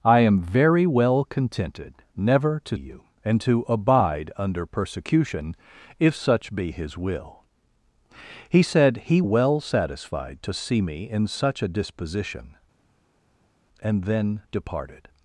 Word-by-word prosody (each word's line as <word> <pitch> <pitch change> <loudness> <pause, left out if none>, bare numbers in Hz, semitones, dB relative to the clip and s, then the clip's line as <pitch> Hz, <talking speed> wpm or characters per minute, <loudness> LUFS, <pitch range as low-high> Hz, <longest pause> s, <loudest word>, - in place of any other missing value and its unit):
I 115 +1 +8
am 105 -5 +5
very 155 - +4
well 125 -2 +4
contented 130 -4 -5 0.2
never 140 +10 +3
to - - -4
you, 65 -1 -11 0.2
and 110 +1 +2
to 120 +1 +2
abide 105 - +2
under 95 -4 -4
persecution, 85 - -2 0.4
if 160 -1 +4
such 110 -5 0
be 90 -5 -4
His 85 -2 -10
will." 90 +1 -7 1.1
He 175 +1 +7
said 140 -7 +4
he 175 +2 +4
well 140 0 +3
satisfied 65 - -4
to - - -6
see 115 -3 -1
me 90 +4 -6
in 105 -1 -1
such 130 +5 -2
a 105 - -1
disposition, 85 -7 -7 1.3
and 105 -4 -1
then 105 -1 -1
departed. - - -8
110 Hz, 130 wpm, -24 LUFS, 95-135 Hz, 1.3 s, I